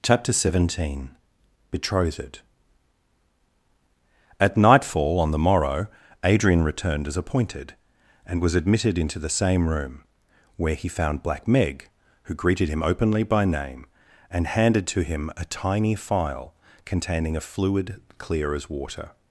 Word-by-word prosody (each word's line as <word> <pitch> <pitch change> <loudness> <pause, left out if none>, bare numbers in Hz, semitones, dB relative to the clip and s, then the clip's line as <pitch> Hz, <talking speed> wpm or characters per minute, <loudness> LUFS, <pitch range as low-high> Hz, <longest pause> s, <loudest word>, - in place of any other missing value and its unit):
CHAPTER 120 0 +3
seventeen 85 - 0 0.6
BETROTHED 90 -4 -3 2.0
At - - +3
nightfall 80 +3 +6
on 80 -2 +2
the 75 - -1
morrow 85 -3 +2 0.3
Adrian 90 -3 +5
returned 75 -1 -3
as 75 - -5
appointed, - - -4 0.5
and 85 -1 -4
was 90 0 +1
admitted 105 +3 +2
into 80 -4 -2
the - - -6
same 90 -4 +2
room, 75 -5 -5 0.5
where 80 -2 -1
he 90 - -6
found 80 -4 -3
Black - - -5
Meg, 70 -1 +2 0.4
who - - -8
greeted 90 -1 +1
him 80 +1 -3
openly 110 +7 +1
by 110 -2 +2
name 70 -8 -3 0.4
and 85 -1 -2
handed 110 -2 +3
to 95 - 0
him 80 -2 -5
a - - -8
tiny 105 +3 -1
phial 95 -9 -4 0.3
containing 80 -3 -3
a 80 - -4
fluid 95 +3 -3 0.2
clear 75 -3 -3
as 70 -1 -7
water. 70 -3 -9
85 Hz, 135 wpm, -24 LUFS, 75-95 Hz, 2.0 s, nightfall